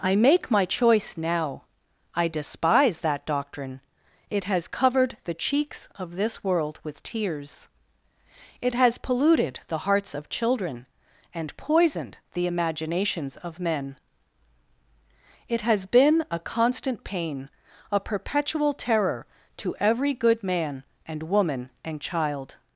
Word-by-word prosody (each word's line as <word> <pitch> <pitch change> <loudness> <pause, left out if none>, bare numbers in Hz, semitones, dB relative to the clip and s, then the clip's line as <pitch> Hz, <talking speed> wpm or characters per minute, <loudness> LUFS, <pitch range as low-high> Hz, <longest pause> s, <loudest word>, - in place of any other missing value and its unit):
I 190 0 +3
make 270 - +5
my 205 -5 +4
choice 225 +2 +3
now. 165 -3 -2 0.5
I 170 0 +2
despise 165 - +2
that 150 -4 -1
doctrine. 140 -2 -4 0.5
It 200 -2 -1
has 180 -4 0
covered 260 0 +2
the 170 - -4
cheeks 290 - -1
of 175 -2 -8
this 215 +4 -2
world 165 -6 0
with 150 -1 -9
tears. 165 -11 -5 0.9
It 250 0 0
has 245 -1 +4
polluted 255 - +2
the 160 - -3
hearts 200 -3 0
of 145 +1 -8
children, 185 - -1 0.5
and 160 -3 -6
poisoned 325 +1 +2 0.2
the 175 0 0
imaginations 165 -2 -1
of 175 -1 -10
men. 150 -6 -2 1.5
It 230 -1 -1
has 215 -4 +2
been 290 +10 +6
a 170 - -2
constant 240 +5 -1
pain, 155 -8 -5 0.4
a 200 - +3
perpetual 290 +9 0
terror 220 -7 0 0.3
to - - -2
every 250 +7 +2
good 230 -1 +3
man 165 -8 -2 0.2
and 155 -1 -7
woman 160 -9 0 0.2
and 155 -2 -6
child. 145 -5 -3
185 Hz, 130 wpm, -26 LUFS, 160-235 Hz, 1.5 s, been